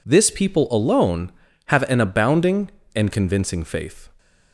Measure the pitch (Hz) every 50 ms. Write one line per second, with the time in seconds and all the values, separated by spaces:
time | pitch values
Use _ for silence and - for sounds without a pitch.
0 | _ 107 135 190 220 - - - 202 190 - 165 135 - 120 107 104 151 240 285
1 | 214 98 87 82 87 90 - - _ _ _ _ _ - 151 139 131 - 127 120
2 | 113 95 95 113 107 123 151 170 170 180 190 202 202 - - _ _ _ _ 107
3 | 104 101 - 110 98 87 98 101 95 - - 85 80 - - 80 76 80 - -
4 | - - _ _ _ _ _ _ _ _